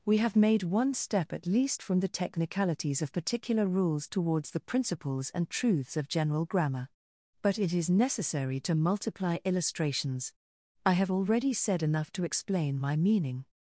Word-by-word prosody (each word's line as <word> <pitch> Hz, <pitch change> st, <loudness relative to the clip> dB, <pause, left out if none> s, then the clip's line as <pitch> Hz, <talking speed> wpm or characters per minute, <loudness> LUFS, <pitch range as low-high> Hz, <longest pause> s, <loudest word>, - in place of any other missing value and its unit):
We 215 Hz, 0 st, +4 dB
have 225 Hz, 0 st, +1 dB
made 215 Hz, -1 st, +6 dB
one 230 Hz, +10 st, +1 dB
step 200 Hz, -9 st, -1 dB
at -, -, -8 dB
least 245 Hz, +10 st, +1 dB
from 185 Hz, -2 st, +1 dB
the 190 Hz, -, +1 dB
technicalities 165 Hz, -4 st, -2 dB
of 140 Hz, -, -5 dB
particular 220 Hz, +4 st, 0 dB
rules 175 Hz, -6 st, 0 dB
towards 165 Hz, -5 st, -1 dB
the 165 Hz, -, -4 dB
principles 150 Hz, -, -2 dB
and 175 Hz, -2 st, -2 dB
truths 170 Hz, -, 0 dB
of 150 Hz, -2 st, -3 dB
general 155 Hz, -1 st, 0 dB
grammar. 140 Hz, -8 st, -1 dB, 0.5 s
But 200 Hz, 0 st, +2 dB
it 185 Hz, -5 st, 0 dB
is 175 Hz, 0 st, 0 dB
necessary 165 Hz, -, +1 dB
to 170 Hz, -, 0 dB
multiply 180 Hz, +1 st, 0 dB
illustrations. 150 Hz, -8 st, -1 dB, 0.5 s
I 190 Hz, -, +6 dB
have 190 Hz, +1 st, +2 dB
already 220 Hz, +8 st, +2 dB
said 200 Hz, -6 st, 0 dB
enough 155 Hz, 0 st, 0 dB
to 180 Hz, -, -3 dB
explain 165 Hz, -5 st, -1 dB
my 140 Hz, +2 st, -1 dB
meaning. 155 Hz, -8 st, +1 dB
175 Hz, 165 wpm, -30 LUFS, 155-200 Hz, 0.5 s, made